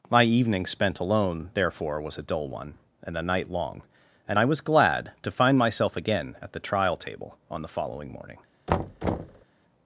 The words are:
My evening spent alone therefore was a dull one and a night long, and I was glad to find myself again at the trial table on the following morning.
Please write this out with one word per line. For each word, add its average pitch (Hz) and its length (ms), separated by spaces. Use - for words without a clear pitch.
My 120 140
evening 113 420
spent 95 340
alone 90 540
therefore 80 480
was 76 160
a 78 40
dull 76 280
one 65 260
and 85 120
a 82 60
night 90 280
long, 82 340
and 101 120
I 113 80
was 151 140
glad 95 520
to 104 100
find 131 260
myself 113 380
again 85 460
at - 100
the - 80
trial 95 360
table - 420
on 80 120
the 76 60
following 71 440
morning. - 260